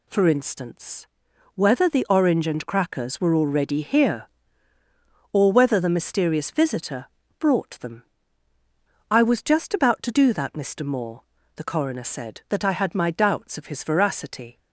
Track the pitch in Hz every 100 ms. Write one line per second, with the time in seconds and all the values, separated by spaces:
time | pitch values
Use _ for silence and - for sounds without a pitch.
0 | _ - 180 143 - - 120 - - -
1 | - _ _ _ _ - 196 240 359 269
2 | - 190 185 165 160 156 - 196 180 -
3 | 123 - 175 160 147 143 135 143 147 285
4 | 254 117 - _ _ _ _ _ _ _
5 | _ _ _ 196 196 208 254 202 175 175
6 | - - 175 156 - - 320 180 - 127
7 | - _ _ _ 311 262 - - 120 117
8 | _ _ _ _ _ _ _ _ _ _
9 | _ 220 233 240 - 311 - 349 254 -
10 | - 247 269 185 139 156 139 - 143 135
11 | 117 113 _ _ _ - - 165 139 127
12 | 120 - 113 - _ 196 196 180 190 190
13 | 170 165 208 165 - - - 139 - 160
14 | 196 - 151 - 117 _ _